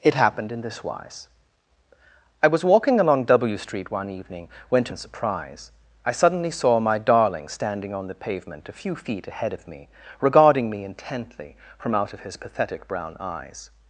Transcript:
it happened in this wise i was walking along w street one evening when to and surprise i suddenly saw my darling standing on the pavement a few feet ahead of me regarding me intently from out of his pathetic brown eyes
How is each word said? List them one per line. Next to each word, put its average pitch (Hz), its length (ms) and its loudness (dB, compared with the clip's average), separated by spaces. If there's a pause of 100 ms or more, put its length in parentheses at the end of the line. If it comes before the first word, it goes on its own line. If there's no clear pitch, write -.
it 151 120 4
happened 110 360 0
in 117 100 -8
this 113 220 -10
wise - 440 -12 (1120)
i 151 60 4
was 156 160 2
walking 220 360 4
along 143 260 4
w 117 300 4
street 98 360 -8
one 98 180 -6
evening 92 380 -12 (220)
when 127 160 2
to 95 100 -12
and 92 100 -12
surprise 80 720 -8 (340)
i 120 60 0
suddenly 170 400 2
saw 120 280 2
my 110 200 0
darling 107 500 4
standing 101 460 -6
on 95 140 -8
the 92 60 -10
pavement 87 540 -10
a - 100 -18
few 185 160 -6
feet 101 320 -8
ahead 98 280 -6
of - 120 -18
me 73 220 -16 (320)
regarding 139 480 6
me 104 160 -8
intently 98 680 -12 (240)
from 117 160 -2
out 101 180 0
of 98 80 -18
his - 160 -12
pathetic - 500 -6
brown 85 320 -8
eyes 80 520 -12 (180)